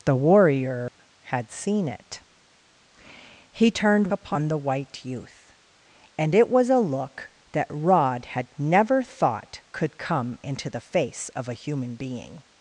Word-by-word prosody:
The 145 - +4
warrior 135 -6 +4 0.2
had 125 -4 -5
seen 205 0 -2
it. - - -11 1.3
He 230 0 +5
turned 210 -2 +3
upon 170 -6 -2
the 155 - 0
white 135 -2 -5
youth, 125 -3 -12 0.7
and 155 +1 0
it 230 +4 +7
was 255 +1 +4
a 260 - +6
look 135 - -3 0.2
that - - -1
Rod 150 -6 +2
had 125 -1 -5
never 205 - +3
thought 255 +1 -3
could 155 -4 -4
come 125 -8 -3
into 135 -3 -7
the - - -8
face - - -3
of 130 -1 -7
a 120 - -6
human 130 -3 -7
being. 130 -3 -11
150 Hz, 145 wpm, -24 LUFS, 130-200 Hz, 1.3 s, it